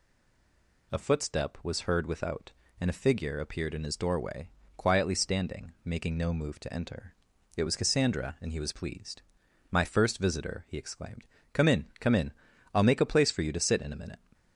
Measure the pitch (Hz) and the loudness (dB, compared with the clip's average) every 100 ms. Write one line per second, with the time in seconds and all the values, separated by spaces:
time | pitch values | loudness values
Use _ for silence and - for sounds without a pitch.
0 | _ _ _ _ _ _ _ _ _ 92 | _ _ _ _ _ _ _ _ _ -8
1 | - 147 - 78 67 - 85 82 - 85 | 0 0 0 -2 -2 -4 -6 -4 0 2
2 | 78 80 90 - - _ _ - 90 - | 2 -2 -4 -6 -10 _ _ -2 -2 2
3 | 131 123 76 73 78 - 80 78 76 - | 2 2 -2 -4 -6 -4 -4 -4 -6 -2
4 | 87 87 52 - 85 _ - - 92 95 | -2 0 -2 -8 -14 _ -20 -2 4 4
5 | 95 92 - 95 92 - 92 _ - 82 | 4 0 0 0 -2 -6 -14 _ -4 -4
6 | 85 82 85 82 76 73 - 85 82 - | -2 0 0 0 -4 -8 -8 -8 -8 -10
7 | 90 _ _ _ _ - 82 - - 135 | -16 _ _ _ _ -2 -2 0 0 2
8 | 131 80 65 73 85 80 76 - 87 - | 2 0 -6 -8 -6 -4 -6 -6 -8 -8
9 | - - _ _ _ _ _ 87 87 - | -14 -18 _ _ _ _ _ 0 2 4
10 | 113 - 95 76 69 - - 76 - - | 2 4 0 0 -6 -10 -8 -10 -10 -12
11 | - - _ _ _ - 156 104 76 - | -12 -14 _ _ _ 2 4 4 -2 -2
12 | 120 113 71 - _ _ _ 104 107 139 | 2 2 2 -8 _ _ _ 4 6 6
13 | 147 151 147 - 78 82 - 113 71 71 | 4 4 2 2 -2 -2 2 0 0 -10
14 | - - _ _ _ | -12 -16 _ _ _